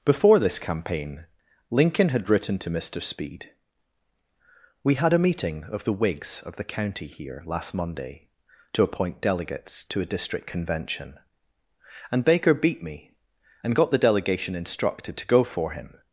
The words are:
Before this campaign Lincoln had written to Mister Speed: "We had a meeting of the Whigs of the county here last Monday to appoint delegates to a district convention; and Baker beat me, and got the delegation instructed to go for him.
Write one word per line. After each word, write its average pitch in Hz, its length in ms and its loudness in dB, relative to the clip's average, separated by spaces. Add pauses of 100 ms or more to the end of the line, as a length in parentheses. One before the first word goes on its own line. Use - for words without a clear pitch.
Before 202 360 6
this 101 180 4
campaign 80 680 -4 (440)
Lincoln 165 400 4
had 123 180 -2
written 104 300 2
to 87 140 -4
Mister 85 280 -2
Speed: - 520 -4 (1300)
"We 139 120 4
had 160 180 4
a 170 60 4
meeting 90 460 0
of 104 180 -8
the 110 100 0
Whigs 95 500 0
of 87 120 -10
the 104 80 -8
county 104 420 -6
here 69 400 -12
last 85 300 -4
Monday 76 540 -8 (440)
to 110 80 2
appoint 90 400 0
delegates 87 600 -2
to - 180 -4
a 87 100 -4
district - 360 -2
convention; 80 720 -6 (920)
and 123 140 0
Baker 165 300 4
beat - 260 -2
me, 78 300 -12 (500)
and 117 140 -2
got 156 160 4
the 127 140 4
delegation 95 500 2
instructed - 600 -2
to - 100 -8
go 123 160 6
for 82 280 -4
him. 71 280 -14 (140)